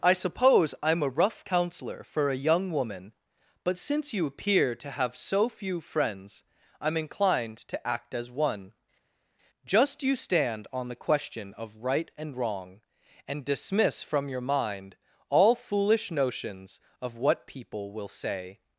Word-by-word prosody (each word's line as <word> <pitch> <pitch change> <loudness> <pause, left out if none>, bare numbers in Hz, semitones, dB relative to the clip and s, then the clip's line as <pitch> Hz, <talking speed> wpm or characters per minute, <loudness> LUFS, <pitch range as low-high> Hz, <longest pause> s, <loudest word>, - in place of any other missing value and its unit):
I 180 - +8
suppose 185 - +5
I'm 160 +1 +2
a 140 - +2
rough 170 - +1
counselor 175 -1 -2
for 145 -2 0
a 135 0 -3
young 170 +4 +3
woman, 105 - -3 0.5
but 180 0 +1
since 290 +3 0
you 180 -6 +1
appear 140 -2 +2
to 140 - -9
have 125 -3 -1
so 205 +5 +2
few 190 -6 -5
friends 105 - -3 0.4
I'm 155 +2 -1
inclined 155 - 0
to - - -6
act 120 -1 -3
as 120 +1 -5
one. 125 -9 -2 0.9
Just 275 +8 +4
you 270 0 +2
stand 125 - 0
on 130 -1 -4
the 125 - -7
question 115 -9 -1
of 110 0 -11
right 135 +6 0
and 155 -2 -8
wrong, 100 -6 -4 0.5
and 140 -1 -5
dismiss 195 +10 +2
from 140 -2 -1
your 130 -1 -4
mind 110 -8 -2 0.3
all 215 +5 +7
foolish 210 -1 +2
notions 120 - -3 0.2
of 120 -2 -6
what 140 +5 +2
people 105 -6 -9
will 105 -1 -7
say. 95 -1 -5
140 Hz, 155 wpm, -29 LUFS, 115-180 Hz, 0.9 s, I